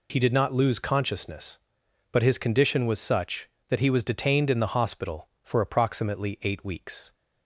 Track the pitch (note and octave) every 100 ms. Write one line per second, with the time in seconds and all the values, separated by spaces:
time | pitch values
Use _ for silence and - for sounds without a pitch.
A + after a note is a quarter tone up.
0 | _ C3+ B2 C3 C3+ C3 C3+ A2+ - C#3
1 | C3 G2 - D#2 - - _ _ _ _
2 | _ B2 A#2+ B2+ A#2+ A2 C#3 C#3 A#2+ G#2+
3 | - A2 F2+ - - _ _ B2 C3+ C3
4 | A2 A2+ C#3 C#3+ C#3+ A#2+ G#2+ B2 A2+ -
5 | F#2 D#2+ - _ _ A#2+ G2+ - A2+ -
6 | G#2+ F#2+ G#2 F#2+ G2+ G2 G2 E2+ - -
7 | - _ _ _